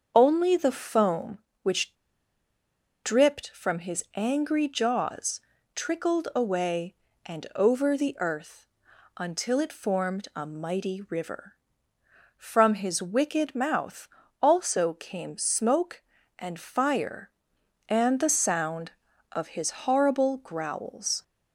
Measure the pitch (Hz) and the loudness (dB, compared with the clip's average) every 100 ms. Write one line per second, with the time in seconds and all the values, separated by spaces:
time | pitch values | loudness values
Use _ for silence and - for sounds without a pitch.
0 | _ 233 262 320 359 349 277 - - 226 | _ 6 6 6 2 2 2 -2 -2 2
1 | 202 165 - 196 _ _ 196 185 - _ | 2 0 -6 -14 _ _ -4 -2 -4 _
2 | _ _ _ _ _ _ _ _ _ _ | _ _ _ _ _ _ _ _ _ _
3 | - 226 285 285 - - 196 170 180 170 | 0 4 4 4 -18 -6 -4 -4 -4 -8
4 | - - 226 285 294 302 285 - 226 240 | -8 -6 -2 -2 0 0 -2 0 0 0
5 | 160 - - - _ _ _ - - 330 | -2 -4 -8 -8 _ _ _ -10 -6 -2
6 | 339 339 320 254 233 180 180 170 175 _ | 0 0 -2 -2 0 0 0 -2 -6 _
7 | _ _ - 160 - - 208 254 285 285 | _ _ -12 -12 -10 2 4 4 2 2
8 | 285 - 180 151 - - _ _ _ - | -2 0 -2 -4 -8 -20 _ _ _ -20
9 | _ - 175 165 - 254 311 - 220 190 | _ -10 -8 -6 -2 0 0 -4 -2 0
10 | 185 190 - 160 151 156 165 190 190 190 | 0 -4 -8 -10 -8 -8 -4 -2 -2 -6
11 | 202 165 165 - - _ _ _ _ _ | -6 -6 -6 -10 -12 _ _ _ _ _
12 | _ _ _ _ - 226 220 202 190 170 | _ _ _ _ 0 4 4 4 -4 -6
13 | 180 220 294 311 302 240 285 214 139 - | -2 0 0 0 -2 -2 -2 -2 -4 -14
14 | - _ _ _ 277 359 - 190 170 160 | -20 _ _ _ 4 4 2 0 0 -4
15 | - 180 151 151 - - 220 294 349 - | -12 -10 -10 -6 -4 0 2 2 0 -8
16 | _ _ _ - 180 170 - - 277 254 | _ _ _ -14 -12 -10 -4 -2 0 0
17 | 123 - - _ _ _ _ _ _ 220 | -4 -8 -18 _ _ _ _ _ _ 2
18 | 240 262 302 - - 170 160 165 165 _ | 2 2 2 2 0 0 -2 -6 -12 _
19 | _ _ _ 170 160 - 156 - - 269 | _ _ _ -8 -6 -4 -6 -4 2 4
20 | 285 269 269 262 - 165 156 - - - | 4 4 0 0 -8 -6 -6 -6 -10 -8
21 | - - _ _ _ | -6 -6 _ _ _